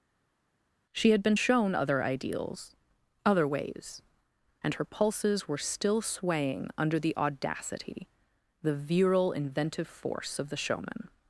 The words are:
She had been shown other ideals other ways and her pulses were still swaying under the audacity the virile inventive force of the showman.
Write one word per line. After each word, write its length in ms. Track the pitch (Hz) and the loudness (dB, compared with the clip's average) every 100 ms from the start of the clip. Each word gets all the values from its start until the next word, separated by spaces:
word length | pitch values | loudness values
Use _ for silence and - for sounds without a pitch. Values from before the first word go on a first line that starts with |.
| _ _ _ _ _ _ _ _ _ | _ _ _ _ _ _ _ _ _
She 180 | - 226 | 2 4
had 120 | 214 | 6
been 140 | 214 | 4
shown 420 | 208 - 247 202 - | 2 4 4 4 0
other 260 | 139 135 | 2 2
ideals 760 | 127 135 - - 82 - - _ _ _ _ _ | 0 -2 -4 -4 -6 -8 -14 _ _ _ _ _
other 240 | 214 190 143 | 4 4 4
ways 560 | 143 - - - - _ _ _ _ _ _ | 0 -4 -10 -14 -16 _ _ _ _ _ _
and 140 | 151 - | -4 -2
her 80 | |
pulses 640 | 147 - 214 - 208 202 - | -6 0 0 2 0 0 -2
were 100 | 143 | -6
still 420 | - - 202 220 | -4 -2 0 0
swaying 680 | - - 180 160 139 92 - - | -2 -4 0 2 0 -2 -6 -2
under 220 | 156 160 | 0 2
the 160 | 160 - | 0 0
audacity 920 | 147 139 - - - - - - - _ _ _ _ _ | -2 -2 -4 -4 -8 -10 -10 -12 -14 _ _ _ _ _
the 140 | 156 143 | -2 -2
virile 560 | 147 175 185 185 185 | 0 4 4 4 2
inventive 560 | - 143 135 156 - 165 | 0 -2 -2 -2 -2 -8
force 500 | - - - - - | -6 -6 -4 -6 -6
of 120 | 143 | -6
the 60 | 147 | -6
showman. 540 | - 117 - - - _ | -2 -2 -4 -10 -14 _